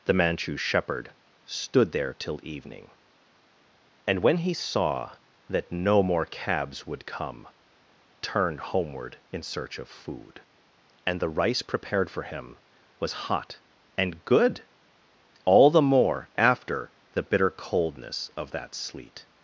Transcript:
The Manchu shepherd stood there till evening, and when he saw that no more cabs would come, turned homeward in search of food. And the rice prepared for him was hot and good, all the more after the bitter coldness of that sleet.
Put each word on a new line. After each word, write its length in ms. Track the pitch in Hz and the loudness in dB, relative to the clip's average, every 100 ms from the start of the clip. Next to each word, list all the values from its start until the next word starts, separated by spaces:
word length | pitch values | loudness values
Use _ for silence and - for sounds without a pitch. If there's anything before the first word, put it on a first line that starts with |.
The 80 | - | 0
Manchu 440 | 92 85 82 - 71 | 2 2 0 -4 -4
shepherd 540 | - 92 - 65 60 - _ _ | 0 -2 -2 -8 -8 -20 _ _
stood 480 | - - - 131 98 | -14 -12 0 2 4
there 220 | 78 67 | 0 -4
till 260 | - - 76 | -6 -8 -8
evening, 480 | 73 73 64 50 50 _ _ _ _ _ _ _ _ _ _ _ - | -8 -12 -12 -16 -18 _ _ _ _ _ _ _ _ _ _ _ -2
and 140 | 95 | 2
when 160 | 110 170 | 4 2
he 160 | 175 | 0
saw 580 | 170 - 110 85 65 57 - _ _ - | -4 -2 0 0 -2 -6 -14 _ _ -4
that 240 | 90 - | -4 -2
no 280 | 87 95 104 | -2 4 4
more 220 | 92 85 | 4 0
cabs 640 | 80 - - 82 71 - - | -2 -6 -4 -2 -4 -8 -10
would 200 | 71 - | -10 -10
come, 420 | - 73 57 52 _ _ _ _ _ _ _ | -8 -8 -10 -18 _ _ _ _ _ _ _
turned 400 | - 110 90 73 | -4 0 0 -2
homeward 560 | - 95 80 67 64 - _ | -2 -2 -2 -8 -12 -14 _
in 120 | 87 | -10
search 360 | - - 65 - | -8 -8 -8 -12
of 120 | 65 | -14
food. 500 | - - 64 50 - _ _ _ _ _ _ - | -14 -12 -12 -14 -20 _ _ _ _ _ _ -4
And 140 | 90 | -2
the 100 | 85 | -2
rice 320 | 80 92 123 | 0 0 0
prepared 480 | - 110 - 101 92 | -4 -8 -2 -2 0
for 120 | - | -4
him 380 | - 73 62 - _ _ _ _ | -8 -12 -12 -20 _ _ _ _
was 300 | 82 - - | -6 -6 -2
hot 320 | 98 - - _ _ _ - | -4 -4 -18 _ _ _ -2
and 260 | 95 85 | -2 -2
good, 400 | - 131 240 - - _ _ _ _ _ _ _ | 4 4 4 0 -16 _ _ _ _ _ _ _
all 260 | - 98 139 | 6 10 10
the 120 | 165 | 8
more 480 | 143 135 98 67 - - | 6 4 4 0 -6 2
after 540 | 117 123 - 71 60 _ _ | 4 4 -2 -6 -6 _ _
the 120 | - | -6
bitter 260 | 80 98 92 | 0 2 2
coldness 800 | - - 95 82 69 57 - - - | 0 -2 0 0 -4 -12 -10 -10 -10
of 140 | 76 | -8
that 220 | 69 60 | -8 -10
sleet. 520 | - - 69 58 - - _ | -12 -10 -12 -16 -20 -20 _